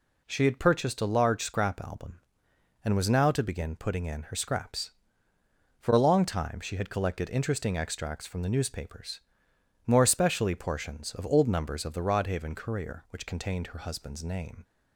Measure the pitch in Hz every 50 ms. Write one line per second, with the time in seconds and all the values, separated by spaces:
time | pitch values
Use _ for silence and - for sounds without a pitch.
0 | _ _ _ _ _ _ - - 135 135 131 _ - 175 165 - - 127 - -
1 | 110 104 107 117 120 117 113 - - - - 113 104 98 90 - - - - -
2 | - - 87 - _ _ _ _ _ _ _ _ _ _ _ _ _ 107 101 98
3 | 92 101 120 131 143 147 147 - 117 110 104 92 82 82 80 - - 107 92 90
4 | 87 82 76 73 76 - - - - - 135 101 - - - - - - _ _
5 | _ _ _ _ _ _ _ _ _ _ _ _ _ _ _ _ _ - 117 117
6 | 127 147 180 196 185 - - 101 82 - - 92 - - 101 92 101 - - 101
7 | 95 92 - - 90 - - 131 139 - 143 - - 110 92 82 80 - - -
8 | - 76 76 - - - - 90 87 92 113 135 131 - - 80 73 - - -
9 | - - - - _ _ _ _ _ _ _ _ _ _ _ _ _ - 120 127
10 | 127 - - - 180 175 - - 113 98 87 - - 90 78 73 - - 73 73
11 | 76 - - - 92 - 139 151 147 120 95 82 78 71 73 76 - - 82 90
12 | 85 98 101 104 95 101 95 82 82 80 78 - - - 113 104 82 76 - -
13 | _ _ - - - - 92 85 - 98 92 90 82 - - 80 - 85 80 -
14 | - 71 71 80 82 85 92 95 82 - - - 90 _ _ _ _ _ _